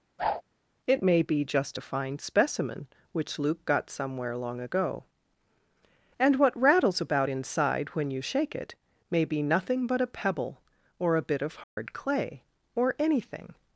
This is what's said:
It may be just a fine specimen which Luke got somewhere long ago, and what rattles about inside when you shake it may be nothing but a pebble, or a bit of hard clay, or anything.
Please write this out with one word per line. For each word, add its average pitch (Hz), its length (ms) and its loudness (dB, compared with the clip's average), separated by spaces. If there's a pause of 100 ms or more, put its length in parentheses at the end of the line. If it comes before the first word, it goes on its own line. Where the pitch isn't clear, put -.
(840)
It 262 180 2
may 170 200 4
be 147 220 0
just - 340 -2
a - 40 -6
fine 135 380 -6
specimen 147 680 0 (260)
which - 260 -4
Luke 151 260 -2
got - 240 0
somewhere 127 480 -6
long 123 220 -6
ago, 156 440 -4 (1160)
and 262 200 6
what 262 220 4
rattles 269 420 4
about 139 280 2
inside 135 680 -2
when 147 160 -2
you 135 100 -4
shake - 340 -2
it - 200 -8 (340)
may 165 160 2
be 151 160 -2
nothing 185 460 2
but 254 160 0
a 247 40 0
pebble, 151 540 -4 (380)
or 170 180 2
a 156 60 0
bit 143 180 -2
of 151 160 -6
hard - 360 -12
clay, 226 500 -4 (320)
or 247 240 0
anything. - 560 -2 (200)